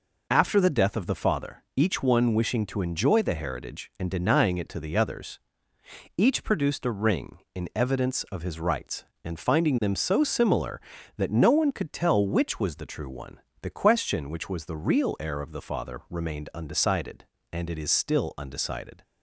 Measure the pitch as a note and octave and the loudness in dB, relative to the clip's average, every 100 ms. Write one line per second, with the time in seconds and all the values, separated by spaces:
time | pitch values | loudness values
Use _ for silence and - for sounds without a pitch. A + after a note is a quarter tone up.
0 | _ _ _ C3 F3 G#3 F3+ B2 G2 - | _ _ _ 2 4 4 4 4 2 2
1 | F2+ F#2+ G2+ D2 - - _ - F#3 - | -4 0 2 0 -4 -16 _ 0 0 2
2 | C3 A#2+ A#2+ A2 A2+ A#2 G#2 G#2 F2 E2 | 4 4 4 2 2 0 -2 -2 -2 2
3 | A#2+ A3 E3 D#2+ C#2+ B1+ B1 B1+ - - | 4 4 2 -2 -4 -6 -8 -10 -14 -4
4 | F#2 F2 F#2 C#3+ G#2 F2+ E2 - D2+ F2+ | -2 0 2 4 4 2 -4 -6 -2 0
5 | A2 G#1 - - _ _ _ _ - - | 0 -4 -12 -16 _ _ _ _ -20 -20
6 | - - A#3 - - F#3 C#3+ - B2 G2+ | -10 2 2 2 -2 2 2 0 -4 0
7 | G#2+ E2+ G#1+ - _ F#2 F2 G#2+ B2+ C3 | 2 2 -2 -16 _ -8 -4 -2 0 2
8 | B2+ - - F#2 F2 D#2 E2+ D2 - - | 0 -2 -6 -4 -4 -2 0 -2 -4 -12
9 | _ _ E2+ E2 - D3 E3 B2+ G#2 G2 | _ _ -8 -4 0 2 2 2 0 0
10 | - G#3 D4 - A#3+ A2 B1 - - - | 0 2 2 2 2 2 0 -8 -14 -20
11 | - - G2 G#2+ F#3+ D4 D4+ - E3 - | -18 -4 0 4 6 6 2 0 -8 -2
12 | E3+ A2 G2+ E3 C#4+ - F#2+ D2+ D2+ - | 2 4 4 2 0 -2 -4 -4 -12 -8
13 | C#2 B1+ G1+ - _ _ F2+ - G3+ A#3 | -8 -8 -12 -16 _ _ -10 2 4 4
14 | - F2 C#2+ E2 - F2+ - D#2 F#2 B3 | 0 -2 -2 -6 -4 -6 -4 -4 0 2
15 | C#4+ - D#2+ D2 D2 D2+ - C#2 B1 B1 | 0 -4 -4 -4 -6 -8 -6 -6 -6 -10
16 | _ F2 E2 D2+ D2 E2 D2+ D2+ G#2 F#2 | _ -4 -4 -4 -8 -8 -6 -2 0 0
17 | C2+ - - _ _ E2+ E2+ D#2+ D2+ - | -4 -12 -20 _ _ -6 -4 -4 -2 -2
18 | - D3+ E2 - C#2 C#2 - A#1+ G1+ - | 0 0 0 -6 -10 -6 -6 -6 -10 -18
19 | _ _ | _ _